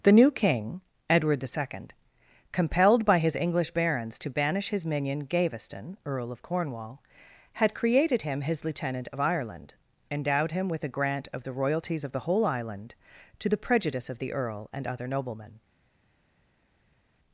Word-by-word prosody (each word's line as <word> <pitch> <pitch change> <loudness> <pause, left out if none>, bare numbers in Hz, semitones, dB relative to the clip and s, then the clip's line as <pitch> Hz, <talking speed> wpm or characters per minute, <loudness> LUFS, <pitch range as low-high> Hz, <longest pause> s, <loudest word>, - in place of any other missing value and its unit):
The 200 - +9
new 240 +7 +10
King, 160 - 0 0.3
Edward 155 -5 +4
the 135 - -4
Second., 140 +2 -2 0.6
compelled 185 +6 +5
by 200 -4 +7
his 160 -2 +2
English 170 +3 +1
barons 160 -10 0
to 145 - -4
banish 150 +9 0
his 200 -4 -2
minion, 145 -3 -2
Gaveston, 165 - -2
Earl 125 -3 -4
of 120 -1 -11
Cornwall, 135 -8 -5 0.5
had 215 -1 +2
created 250 +2 +3
him 145 -2 -3
his 155 +2 -2
lieutenant 130 -5 -4
of 135 - -10
Ireland, 115 - -2 0.3
endowed 145 +2 0
him 185 +1 -1
with 160 -2 -4
a 150 - -3
grant 140 +1 -2
of 125 - -8
the 130 - -7
royalties 155 +4 -1
of 140 - -7
the 135 - -3
whole 195 - +2
island, 115 - -4 0.4
to 210 - -1
the 210 - +1
prejudice 155 - +1
of 130 - -7
the 130 +1 -6
Earl 110 -6 -5
and 135 -2 -6
other 125 0 -6
noblemen. 115 -5 -6
145 Hz, 165 wpm, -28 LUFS, 125-175 Hz, 0.6 s, new